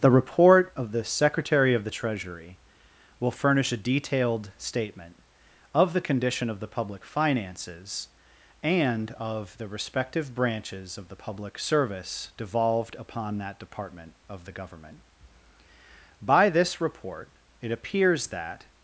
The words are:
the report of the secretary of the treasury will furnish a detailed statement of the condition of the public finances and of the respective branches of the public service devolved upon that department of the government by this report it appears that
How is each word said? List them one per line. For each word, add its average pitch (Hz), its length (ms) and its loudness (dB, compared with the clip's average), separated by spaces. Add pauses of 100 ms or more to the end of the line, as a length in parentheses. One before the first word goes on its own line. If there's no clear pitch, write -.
the 135 100 8
report 180 640 8
of 110 180 -6
the 113 100 -2
secretary 143 720 2
of 110 80 0
the 104 80 -6
treasury 90 640 -8 (640)
will 123 120 0
furnish 139 400 2
a 120 60 -2
detailed 120 800 -2
statement 95 560 -6 (640)
of 165 180 4
the 180 80 0
condition 127 480 0
of 104 100 -6
the 107 80 -8
public 101 380 -6
finances 101 1000 -4 (560)
and 131 560 0
of 110 400 -6
the 113 80 -8
respective 131 680 -4
branches 110 640 -4
of 92 120 -16
the - 60 -14
public 101 460 -10
service 110 760 -2
devolved 113 600 0
upon 107 420 -6
that 98 200 -10
department 87 540 -12 (160)
of 90 160 -14
the 92 80 -14
government 87 460 -16 (1200)
by 156 260 6
this 175 320 2
report 92 500 -6 (300)
it 117 100 -6
appears 175 580 0
that 87 420 -10 (140)